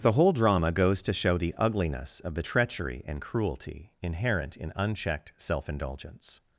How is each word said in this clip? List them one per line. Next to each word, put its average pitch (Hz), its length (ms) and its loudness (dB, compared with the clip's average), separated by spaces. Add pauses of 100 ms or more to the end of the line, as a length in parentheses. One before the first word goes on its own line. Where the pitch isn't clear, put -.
The 117 120 4
whole 165 180 6
drama 101 400 4
goes 92 320 4
to 104 100 0
show 90 240 2
the 85 220 0
ugliness 82 600 0
of 87 120 -6
the 80 80 -4
treachery 82 680 -2
and 73 140 -6
cruelty 80 720 -6 (100)
inherent 87 540 -2
in 80 220 -8
unchecked 98 580 -4
self - 320 -4
indulgence. 71 720 -8 (180)